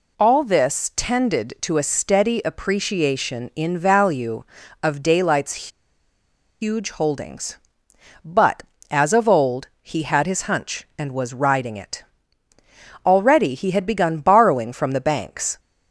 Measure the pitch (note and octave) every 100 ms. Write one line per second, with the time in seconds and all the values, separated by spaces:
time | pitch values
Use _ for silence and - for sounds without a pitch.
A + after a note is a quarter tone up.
0 | _ _ G#3+ C#4 C4 F3 C3 - - -
1 | - B3 B3+ D3 A2+ - - D#3 - -
2 | - G3 G#3 A#3 D#3+ - - G3 - F#3+
3 | D3 C3+ - A#2+ B2 - D#3+ F3 F#3 G3
4 | G3+ C3+ A#2 A2+ - - - - D#3 C#3+
5 | D#3+ E3+ F3+ D3 C#3 - - _ _ _
6 | _ _ _ _ _ _ G#3+ A3 G3+ -
7 | D#3 C#3+ - - - - _ _ _ _
8 | - - D#3+ F#3 E3 - - _ _ D3
9 | D3+ A3+ A3 F3 C3+ B2 - _ - E3
10 | D3 D3+ D3+ F#3+ - E3+ - - - -
11 | C#3+ C3 B2 A#2+ C#3 C3+ B2 G#2 - -
12 | _ _ _ _ _ _ _ _ - -
13 | F3+ F#3+ G#3+ D4+ E3+ B2+ F#3+ F#3 F#3+ G3+
14 | E3 D#3+ C#3+ G#3 A3 C3 A2+ - C#3 C3+
15 | D3+ C#3+ F2+ - - - _ _ _